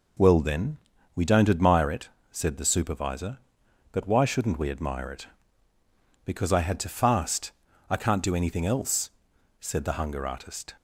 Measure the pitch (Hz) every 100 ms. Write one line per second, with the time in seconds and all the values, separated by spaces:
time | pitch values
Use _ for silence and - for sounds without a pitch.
0 | _ - 95 85 76 73 123 151 _ _
1 | _ - 87 110 104 85 90 85 73 82
2 | - _ _ - 82 67 76 92 80 71
3 | 71 65 98 131 _ _ _ _ _ -
4 | 98 113 139 - 113 80 73 65 76 65
5 | 65 67 - _ _ _ _ _ _ _
6 | _ _ - 90 87 90 82 87 95 -
7 | 120 110 80 - - _ _ _ _ 95
8 | 113 101 92 87 87 87 85 127 - -
9 | - _ _ _ _ _ - 85 73 78
10 | 76 69 67 65 - - - -